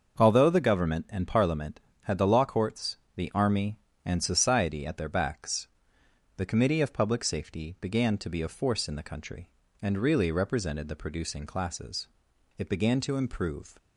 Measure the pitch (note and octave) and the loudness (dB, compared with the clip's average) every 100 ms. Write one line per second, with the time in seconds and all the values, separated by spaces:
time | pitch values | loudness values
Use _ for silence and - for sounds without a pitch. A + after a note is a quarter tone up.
0 | _ - A2+ A2+ D3+ F3 B2 F#2+ E2+ D#2+ | _ 4 6 8 6 6 4 2 2 0
1 | - G2 F2+ A2+ F#2 D2+ D2+ - _ _ | -4 -4 0 2 2 0 -6 -12 _ _
2 | - F#2 G2 A#2 C3 A2+ A2 - - - | -6 2 4 4 4 0 -2 -4 -10 -10
3 | _ - F2 G#2 G2+ G2+ G2+ G#2 _ _ | _ -8 -4 2 2 2 -2 -6 _ _
4 | - F2 - F2+ - B2 E2 D2+ C#2+ - | -4 -2 0 0 2 2 0 -2 -8 -8
5 | D#2 F#2+ D2 - - - - _ _ _ | -4 -2 -2 -6 -8 -8 -10 _ _ _
6 | _ _ _ - F#2 A2+ C3 D#3+ C#3 - | _ _ _ -8 0 2 2 2 0 0
7 | G#2+ A#2 - D#2 - E2 D#2 F2+ F#2 A2+ | 0 0 -2 -6 -6 -10 -10 -8 -2 0
8 | A#2+ G2+ - E2 D#2+ - C3+ A2 - D2 | 2 0 -2 -4 -4 -2 -2 0 -4 -8
9 | - D2 - - F2 _ _ _ G2+ G2 | -8 -12 -10 -14 -14 _ _ _ -2 0
10 | B2+ D#3 E2+ E2 G2 B2+ F2+ D2 D2+ D#2 | 2 2 2 2 0 -2 -2 -6 -6 -8
11 | D#2+ D#2 D#2+ D2 D2 F#2+ F2+ - A1+ - | -6 -6 -6 -8 -8 -6 -6 -8 -10 -10
12 | - _ _ _ _ - F#2+ F2+ A2 B2 | -12 _ _ _ _ -10 -4 0 2 2
13 | - C3+ B2+ - F2 C#2+ - - _ | 0 -2 -4 -2 -4 -4 -12 -20 _